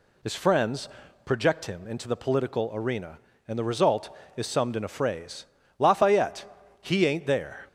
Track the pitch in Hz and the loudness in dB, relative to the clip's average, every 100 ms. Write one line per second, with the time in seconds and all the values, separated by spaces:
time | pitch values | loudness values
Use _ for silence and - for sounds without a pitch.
0 | _ _ 113 - 185 165 110 135 - - | _ _ -8 0 2 4 2 -2 -10 -18
1 | - _ - 123 131 - - 85 98 113 | -20 _ -4 2 2 0 -8 -10 -8 -10
2 | 120 117 - 135 127 120 113 107 117 117 | -6 -4 0 0 0 -2 -2 -4 -4 -4
3 | 87 82 _ _ - 113 117 120 170 - | -8 -16 _ _ -8 -4 -2 4 4 4
4 | - - - - 113 143 123 110 104 - | -4 -18 -14 -8 -2 0 0 -2 -6 -2
5 | 135 85 82 - - _ _ _ 151 190 | -2 -2 -10 -16 -18 _ _ _ 4 6
6 | 202 202 113 - - - - _ - 185 | 6 4 2 -4 -18 -20 -20 _ -2 2
7 | 165 156 139 131 73 - - | 2 2 0 0 -2 -14 -16